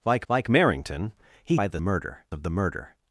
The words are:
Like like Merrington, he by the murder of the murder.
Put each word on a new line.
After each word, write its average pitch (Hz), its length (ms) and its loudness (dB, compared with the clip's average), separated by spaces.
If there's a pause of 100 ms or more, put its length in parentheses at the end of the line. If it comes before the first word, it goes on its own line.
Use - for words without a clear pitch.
Like 120 240 0
like 123 220 0
Merrington, 104 640 2 (320)
he 170 140 0
by 101 160 2
the 82 100 -6
murder 90 520 -2
of 76 100 -8
the 85 80 -4
murder. 90 460 -2 (140)